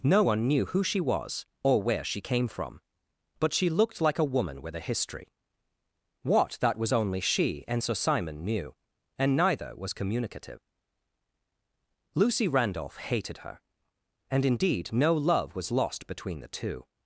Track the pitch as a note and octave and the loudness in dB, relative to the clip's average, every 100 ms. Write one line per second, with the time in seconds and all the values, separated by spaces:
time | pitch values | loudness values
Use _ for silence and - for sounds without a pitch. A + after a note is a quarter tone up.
0 | C3 G3 D#3+ G#2+ A#2+ C#3+ F#2+ F#3 G3 G3 | 4 4 4 2 2 2 2 0 0 0
1 | C#3+ F2+ G#1 - - _ C3+ A#2+ G2+ F#2+ | 0 -2 -2 -10 -10 _ 2 4 2 -2
2 | C#2+ G#2 - B2 B2 - C#2 A1+ _ _ | -2 -8 -2 0 0 -4 -8 -8 _ _
3 | _ _ _ _ D#3 - F3+ D#3+ A3+ - | _ _ _ _ -2 0 0 2 0 2
4 | D#3+ D3 D3 B2+ F2 C2+ D#2 D#2+ - A#2 | 0 2 0 0 -2 -4 -8 -6 -4 -2
5 | - - - _ _ _ _ _ _ _ | -4 -8 -14 _ _ _ _ _ _ _
6 | _ _ B2+ G3+ - - A#2+ A2 A2 B2 | _ _ 0 2 2 0 0 2 2 2
7 | G#2 F#2+ - - C#3+ D2 - A#2+ - G#2+ | 2 0 0 0 0 -2 -2 -2 0 0
8 | - C#3 E2 D2+ F2+ A2 C#2+ - _ _ | 2 0 -2 -4 -2 -2 -4 -12 _ _
9 | _ - C#3 C#3 F#3 C#3 A#1+ A1+ F#2 - | _ -2 2 4 2 0 -6 -8 -8 -4
10 | G2 A#2 A2+ - - A#1 _ _ _ _ | -2 -2 -4 -8 -12 -16 _ _ _ _
11 | _ _ _ _ _ _ _ _ _ _ | _ _ _ _ _ _ _ _ _ _
12 | _ D3 A#3 - G3+ C3 A#2 E2+ C#2+ - | _ 2 2 4 2 4 2 0 -6 -10
13 | - A#2+ - - - - _ _ _ _ | -4 -2 -2 -10 -12 -14 _ _ _ _
14 | _ _ _ C3+ C3+ A#2+ F#3+ G#2 E2 A2+ | _ _ _ 0 2 2 2 0 0 2
15 | D3+ E3 D3 D3 D2+ F#2 - B2 G#2 - | 4 4 2 0 0 -6 -2 0 -2 -4
16 | - F2+ G2+ D#2+ B1 - G#2+ C2 - _ | -10 -8 -6 -8 -10 -8 -6 -6 -12 _